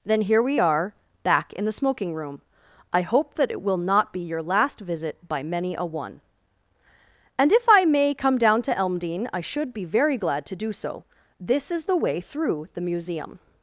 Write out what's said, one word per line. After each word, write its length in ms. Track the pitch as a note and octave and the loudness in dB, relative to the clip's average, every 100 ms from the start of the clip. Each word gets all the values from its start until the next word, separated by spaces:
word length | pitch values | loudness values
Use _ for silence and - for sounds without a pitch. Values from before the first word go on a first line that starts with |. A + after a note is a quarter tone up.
Then 160 | G3 A3 | 0 0
here 200 | G3 A3 | 4 2
we 200 | B3 C#4+ | 4 2
are 340 | F3 D3+ F#3+ _ _ _ | 2 2 -2 _ _ _
back 300 | - D3+ D#3 | 2 2 0
in 120 | - | -4
the 60 | G#3 | -4
smoking 420 | G#3+ C4+ C4 F3+ | 0 -2 -2 -4
room. 280 | D#3 D3 D3 _ _ _ _ _ | -4 -8 -10 _ _ _ _ _
I 100 | F3+ | -2
hope 340 | F3 B3 D#4 | 2 2 2
that 160 | - B3+ | -2 -2
it 100 | - | 0
will 160 | G3+ F#3 | -2 -2
not 360 | F3+ G3+ - | 2 2 2
be 80 | F#3 | -6
your 200 | E3+ E3 | -6 -6
last 380 | D#3+ G3 C#4 - | -2 0 0 -4
visit 480 | F3+ E3 D#3 - E3+ | -8 -4 -6 -8 -6
by 160 | D3 | -6
many 320 | D3 F3 F3+ | -4 -4 -4
a 100 | F3+ | -4
one. 360 | F3 D#3 G#2 D2+ _ _ _ _ _ _ _ _ _ _ _ - | -6 -6 -8 -12 _ _ _ _ _ _ _ _ _ _ _ 0
And 140 | D4 | 4
if 120 | A4+ - | 4 8
I 160 | G#4 | 6
may 280 | E4 D4 C#4+ | 6 4 2
come 240 | C#4+ C4+ B3+ | 2 0 4
down 240 | A3 A3 | 4 2
to 140 | C4 - | 0 -2
Elmdene 500 | F#3+ F3+ E3+ E3+ A#3+ | 0 -2 -4 -4 -4
I 100 | F3+ | -6
should 320 | - D4 C#4+ | -6 -6 -4
be 120 | A#3 | -6
very 320 | F3 G#3+ D4+ C4 | -2 0 2 0
glad 280 | F3 D3 - | -2 -2 -4
to 80 | |
do 180 | F3+ A3 | -6 -6
so. 320 | - C#3 - _ _ _ _ | -4 -8 -8 _ _ _ _
This 320 | F3+ C#4 - | -2 0 0
is 140 | E4+ | -4
the 120 | - F#4 | 0 0
way 220 | G3 D#3+ | 2 -2
through 480 | - C#4+ D#4 D#3 D#3 | -6 -4 -2 -2 -6
the 80 | - | -6
museum." 580 | F3 F3 F3 E3 - - _ _ | -4 -4 -4 -6 -8 -14 _ _